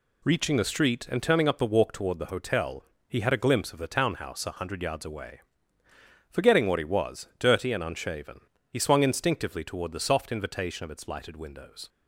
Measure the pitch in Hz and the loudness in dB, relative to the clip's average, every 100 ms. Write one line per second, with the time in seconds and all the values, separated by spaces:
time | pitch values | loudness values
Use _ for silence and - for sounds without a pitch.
0 | _ _ 143 165 - 139 - - 143 120 | _ _ 0 0 2 0 0 2 2 2
1 | - 127 - 165 151 - 117 110 107 - | -4 -4 2 2 2 0 2 4 4 0
2 | 95 85 82 87 - 127 71 67 _ _ | -4 -4 -6 -8 -2 -2 -2 -8 _ _
3 | _ 123 107 131 127 123 - 82 82 - | _ -2 0 0 2 2 0 -10 -4 0
4 | 127 87 78 - - - 92 98 87 80 | 0 -2 -8 -8 -8 -8 -8 -6 -6 -6
5 | 80 76 60 - _ _ _ _ _ - | -10 -12 -14 -16 _ _ _ _ _ -20
6 | - _ _ - 214 202 101 85 78 98 | -20 _ _ 4 6 6 4 0 2 0
7 | 65 65 - _ 127 113 127 107 82 82 | -2 -8 -18 _ 4 4 2 -2 -4 -6
8 | 104 76 71 71 _ _ _ 120 - 143 | -6 -8 -10 -18 _ _ _ -4 4 6
9 | 139 123 175 160 101 87 80 92 85 80 | 6 2 -2 -2 -4 -4 -8 -6 -6 -6
10 | - 135 - 113 98 - 90 - 80 73 | 0 0 0 -6 -4 -4 -6 -6 -12 -12
11 | - 76 - 78 78 67 65 - - _ | -10 -10 -10 -12 -14 -14 -18 -18 -20 _